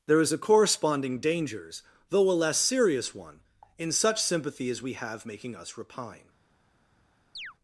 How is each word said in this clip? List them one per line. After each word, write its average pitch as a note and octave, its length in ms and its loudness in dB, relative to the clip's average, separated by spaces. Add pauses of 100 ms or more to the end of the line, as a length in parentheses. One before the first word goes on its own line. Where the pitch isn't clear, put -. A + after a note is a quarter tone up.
There D#3 120 6
is D#3 120 2
a D#3 60 -2
corresponding D3+ 800 2
dangers, A2+ 640 -4 (260)
though G3 200 4
a F#3 40 4
less D#3+ 240 2
serious F#3+ 560 2
one, E2 280 -18 (360)
in E3 140 -6
such G#3+ 300 2
sympathy C#3+ 480 -2
as A#2 120 -4
we B2+ 120 -6
have A2 340 -10
making A2 300 -12
us F2 220 -16
repine. G#2+ 460 -14 (1400)